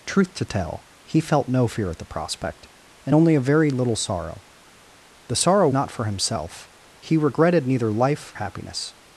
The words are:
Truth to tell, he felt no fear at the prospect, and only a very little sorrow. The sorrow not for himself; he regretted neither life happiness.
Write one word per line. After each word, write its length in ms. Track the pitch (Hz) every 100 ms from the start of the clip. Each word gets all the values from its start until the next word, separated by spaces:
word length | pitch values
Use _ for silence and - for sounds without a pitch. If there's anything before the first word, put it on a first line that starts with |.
Truth 280 | - 196 185
to 100 | -
tell, 400 | - 104 82 80 - -
he 140 | - 160
felt 280 | - 147 123
no 200 | 127 117
fear 220 | - 95
at 100 | 80
the 60 |
prospect, 640 | - 80 78 - 85 - - - - -
and 100 | -
only 220 | 151 165
a 60 | 151
very 300 | 127 151 156
little 240 | 127 123
sorrow. 480 | 110 - 92 82 101 - - - - - - - - -
The 80 |
sorrow 340 | 120 170 202 160
not 200 | 135 120
for 140 | -
himself; 640 | 101 98 - 98 78 - - - - -
he 180 | - 160
regretted 500 | 151 139 165 175 127
neither 240 | 131 113
life 440 | 107 131 151 -
happiness. 600 | - 101 - 92 87 - - -